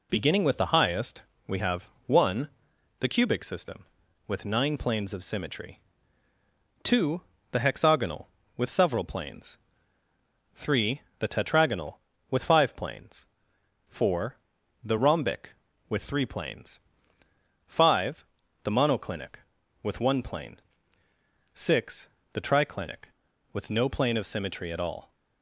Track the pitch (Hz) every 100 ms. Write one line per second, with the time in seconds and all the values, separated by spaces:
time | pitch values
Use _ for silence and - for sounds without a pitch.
0 | _ 190 135 196 165 - 92 165 107 90
1 | 123 - _ _ - 95 98 90 - _
2 | - 147 120 101 143 _ _ _ _ _
3 | 127 - 233 104 - 87 - - - _
4 | _ _ - 98 104 110 143 147 127 110
5 | 101 95 - 104 87 - - - _ _
6 | _ _ _ _ _ _ _ _ - 240
7 | 156 170 _ _ _ 120 135 - 156 156
8 | 98 76 - _ _ - 123 - 175 117
9 | 85 92 73 50 - - _ _ _ _
10 | _ _ _ _ _ - - 135 107 139
11 | _ _ 107 - - 160 156 98 76 -
12 | _ _ _ 127 - 160 135 - 82 55
13 | - - - _ _ _ _ _ _ -
14 | 107 87 113 - _ _ _ _ 110 110
15 | 139 165 110 65 - _ _ _ _ 104
16 | - 143 131 98 71 50 - - _ _
17 | _ _ _ _ _ _ _ - 165 107
18 | 101 160 _ _ _ _ - 110 147 123
19 | - 85 67 - _ _ _ _ 107 -
20 | 123 135 117 82 62 - _ _ _ _
21 | _ _ _ _ _ - - 143 - -
22 | - _ _ - - 139 147 - 82 -
23 | - _ _ _ _ 104 - 110 135 -
24 | 127 113 98 107 98 - 87 85 87 -
25 | - _ _ _